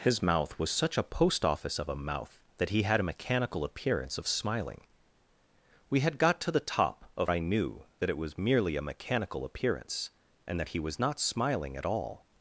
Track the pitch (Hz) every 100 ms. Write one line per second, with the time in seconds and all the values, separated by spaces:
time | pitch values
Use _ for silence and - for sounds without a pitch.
0 | 123 117 90 82 71 - 82 - 160 -
1 | - - 175 - 85 76 - - - 69
2 | 71 71 58 - _ - 87 104 101 107
3 | 90 - - 127 127 82 73 - 139 90
4 | 65 - - - 104 113 71 - - _
5 | _ _ _ _ _ _ _ _ _ 139
6 | 151 143 160 175 - 156 - - 80 -
7 | - - 87 87 82 107 73 50 - _
8 | 90 76 80 80 104 131 92 73 73 71
9 | - 123 104 69 65 - 127 71 - -
10 | - _ _ _ - 87 78 85 78 -
11 | 131 143 - 117 131 117 71 67 85 107
12 | 73 101 _ _